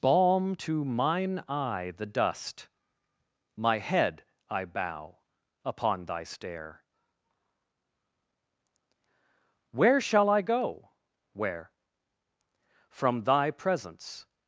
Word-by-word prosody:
Balm 185 +7 +4
to 160 -4 -3
mine 170 +9 0
eye 120 -11 -3
the 105 - -7
dust, 105 - -3 0.9
my 110 0 +2
head 100 - +1 0.3
I 95 - -2
bow 80 -3 -7 0.5
Upon 100 -5 -1
thy 85 -1 -6
stair. 80 -2 -11 2.9
Where 230 - +6
shall 205 -5 +4
I 205 0 +5
go, 235 +5 -2 0.4
where - - -5 1.2
from 120 -4 0
thy 140 +2 +4
presence 145 - -4
130 Hz, 85 wpm, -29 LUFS, -, 2.9 s, Where